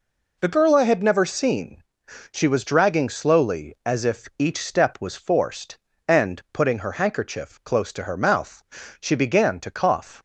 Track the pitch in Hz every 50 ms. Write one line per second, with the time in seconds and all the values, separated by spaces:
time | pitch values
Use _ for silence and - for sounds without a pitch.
0 | _ _ _ _ _ _ _ _ - 175 - 311 311 320 294 285 254 220 233 180
1 | 196 214 202 196 185 - - - - 254 160 104 78 - - - _ _ _ _
2 | _ - - - - _ - - 165 147 131 135 - - 143 160 185 208 160 160
3 | 139 113 - - - 147 160 170 139 107 90 80 76 73 - _ _ 117 127 120
4 | 113 117 110 - - - _ - 139 165 165 - - - - 180 160 127 - -
5 | - - - - _ - 180 135 85 - - - - - - _ _ _ _ _
6 | _ - 165 156 110 95 90 - - _ - - 151 135 120 104 101 101 95 -
7 | 180 208 - - 110 - - - - _ - _ _ - 127 113 101 - - -
8 | 95 95 87 90 120 190 196 90 76 - - - _ _ - - - - - _
9 | - - 156 120 135 123 147 196 220 147 95 - - - _ - - 185 92 -
10 | - - - -